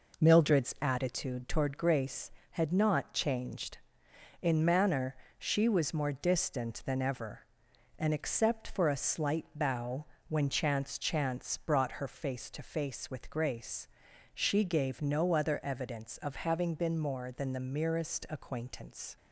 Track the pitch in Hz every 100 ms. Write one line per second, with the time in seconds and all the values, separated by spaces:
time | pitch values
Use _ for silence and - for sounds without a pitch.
0 | _ - 160 165 151 143 123 - 139 131
1 | 131 - 131 127 123 - 147 135 170 151
2 | 135 - - - _ - 156 180 214 151
3 | - - 151 127 123 113 - - - _
4 | _ - - - 175 160 160 175 202 139
5 | 131 - - _ - - 226 196 147 156
6 | 147 135 170 180 - 131 117 - - 131
7 | 131 131 110 113 _ _ _ _ _ -
8 | 156 151 - - 220 226 - - 165 139
9 | - - 147 160 - 147 143 123 120 135
10 | - - - 151 143 - 151 139 135 -
11 | - 160 135 123 - - - 143 131 -
12 | 139 - 147 127 - - - 156 143 -
13 | - 131 - 156 156 120 - - - _
14 | - - - - - 202 190 160 135 131
15 | 143 147 180 160 151 147 143 131 120 113
16 | 110 - 147 - 170 165 175 160 170 165
17 | 151 131 127 123 135 131 127 143 160 165
18 | 160 - - 156 - 120 120 - 120 -
19 | - - _